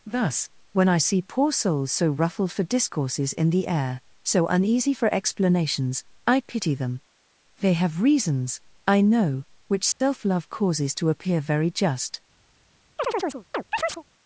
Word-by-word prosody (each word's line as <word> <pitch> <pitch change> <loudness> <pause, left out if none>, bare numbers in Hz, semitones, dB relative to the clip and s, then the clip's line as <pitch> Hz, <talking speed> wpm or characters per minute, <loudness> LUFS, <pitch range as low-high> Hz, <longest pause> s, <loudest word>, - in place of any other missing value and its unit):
Thus, 215 - -1 0.2
when 190 -1 +5
I 175 - +4
see 185 +4 +3
poor 270 - 0
souls 150 - 0
so 165 +2 +2
ruffled 165 +5 -1
for 195 - -2
discourses 145 - -1
in 160 0 +1
the 185 +2 +1
air, 130 -6 -2 0.2
so 175 -4 +3
uneasy 230 +10 +2
for 230 -4 0
explanations, 170 -10 +1 0.2
I 255 +2 +4
pity 210 - -3
them. 125 -1 -5 0.6
They 190 -2 +3
have 175 0 0
reasons, 165 - +2 0.3
I 200 0 +6
know, 200 - +3 0.2
which 195 -1 0
self 265 -3 +1
love 180 -4 0
causes 160 -8 -1
to 165 - 0
appear 170 +1 -1
very 150 +3 0
just. 165 -9 -2
180 Hz, 140 wpm, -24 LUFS, 150-205 Hz, 0.6 s, I